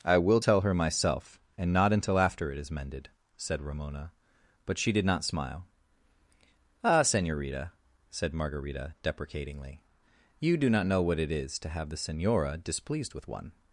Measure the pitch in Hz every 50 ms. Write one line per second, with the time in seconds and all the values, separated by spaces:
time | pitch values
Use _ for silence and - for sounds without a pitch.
0 | - 87 90 90 85 95 110 117 113 - 107 98 92 101 92 87 82 80 - -
1 | - 87 71 - - - - _ _ _ _ - 90 87 87 92 98 104 107 104
2 | - - 95 95 92 92 - - 85 73 69 71 73 - 80 71 69 69 67 67
3 | - - _ _ _ _ _ - - - 80 71 71 71 71 73 73 73 71 71
4 | 73 80 _ _ _ _ _ _ _ _ _ _ _ - - - - 120 101 107
5 | 92 95 92 - - - - 78 71 64 67 87 92 _ _ _ _ _ _ _
6 | _ _ _ _ _ _ _ _ _ _ _ _ _ _ _ _ - 233 170 160
7 | 143 - - 104 90 82 78 73 71 67 65 67 69 87 _ _ _ _ _ _
8 | _ _ - - - 80 78 80 78 73 71 73 69 69 67 67 65 76 - _
9 | - 80 76 - 78 - - 76 69 71 71 71 67 67 71 - _ _ _ _
10 | _ _ _ _ _ _ _ _ 151 165 170 156 143 123 113 107 92 95 95 92
11 | 90 85 85 78 80 73 80 76 67 69 - - - 82 80 85 78 76 78 -
12 | - - 78 78 87 104 117 95 76 69 76 82 - 85 80 - - - 151 156
13 | - - - 90 - - - 95 85 90 _ _ _ _